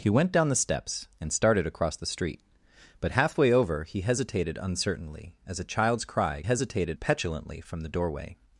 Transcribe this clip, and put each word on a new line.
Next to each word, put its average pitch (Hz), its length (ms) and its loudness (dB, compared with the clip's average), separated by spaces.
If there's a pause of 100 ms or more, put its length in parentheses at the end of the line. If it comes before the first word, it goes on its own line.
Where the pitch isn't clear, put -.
He 107 80 2
went 151 220 4
down 165 180 4
the 131 60 2
steps, - 520 -2 (120)
and 80 120 -4
started 104 360 4
across 80 280 -2
the - 120 -10
street; - 340 -4 (640)
but 90 100 -2
halfway 139 400 4
over, 85 320 2
he - 160 -6
hesitated 104 580 -2
uncertainly, 87 800 -4 (100)
as 95 140 -6
a 90 100 -6
child's 113 360 2
cry 76 360 -2
hesitated 101 580 -2
petulantly 80 640 -4
from 82 220 -10
the 78 120 -8
doorway. 85 420 -4 (240)